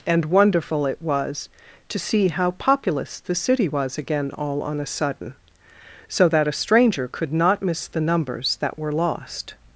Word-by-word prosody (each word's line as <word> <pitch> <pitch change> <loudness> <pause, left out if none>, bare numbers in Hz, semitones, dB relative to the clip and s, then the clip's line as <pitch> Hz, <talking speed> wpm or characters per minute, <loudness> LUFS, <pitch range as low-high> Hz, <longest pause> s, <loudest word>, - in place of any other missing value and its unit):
And 170 -1 +2
wonderful 170 -4 +3
it 135 +3 -3
was 145 -2 -3 0.4
to - - -3
see 210 -4 +2
how 180 +1 0
populous 225 - 0
the 180 - -4
city 225 +1 +2
was 140 -2 -3
again 145 -1 -3
all 145 -1 -3
on 150 0 -4
a 145 - -5
sudden, 145 -3 -4 0.7
so 180 -2 +4
that 155 -2 +3
a 150 - 0
stranger 215 - +3
could 160 -3 -5
not 175 +5 +3
miss 175 -4 -2
the 160 - -4
numbers 155 -6 0
that 145 +1 -3
were 155 -1 -4
lost. 165 +2 -3
160 Hz, 170 wpm, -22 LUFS, 145-180 Hz, 0.7 s, so